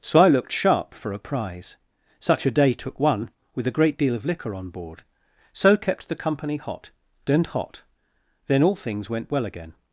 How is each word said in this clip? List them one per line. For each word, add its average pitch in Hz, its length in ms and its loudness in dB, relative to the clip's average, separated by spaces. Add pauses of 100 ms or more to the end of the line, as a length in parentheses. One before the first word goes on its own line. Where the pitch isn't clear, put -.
So - 180 4
I 185 120 8
looked 135 240 2
sharp 147 400 0
for - 180 -8
a 101 80 -8
prize; 95 580 -8 (420)
such - 260 0
a 135 60 2
day 139 220 4
took - 260 -10
one, 117 300 0 (240)
with 120 140 -4
a 120 40 0
great 151 260 2
deal 131 180 0
of 107 100 -10
liquor 139 300 -6
on 92 140 -10
board; 85 340 -12 (480)
so 202 240 4
kept - 320 -6
the - 80 -6
company 151 420 -4
hot, - 340 -12 (360)
and 151 180 4
hot, - 380 -8 (640)
then 139 160 4
all 190 120 4
things 104 340 -8
went 117 200 -6
well 135 160 -2
again." 82 280 -12 (200)